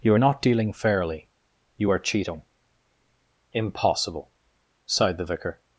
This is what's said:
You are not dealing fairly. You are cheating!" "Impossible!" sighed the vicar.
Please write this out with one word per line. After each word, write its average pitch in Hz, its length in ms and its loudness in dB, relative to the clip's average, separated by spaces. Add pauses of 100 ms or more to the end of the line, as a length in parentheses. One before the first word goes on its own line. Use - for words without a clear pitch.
You 110 140 4
are 107 40 4
not 135 240 2
dealing 113 320 2
fairly. 90 560 -2 (480)
You 104 140 0
are 92 80 2
cheating!" 90 440 -4 (1080)
"Impossible!" 95 800 -4 (540)
sighed 92 320 0
the 87 80 -6
vicar. 85 360 -6 (180)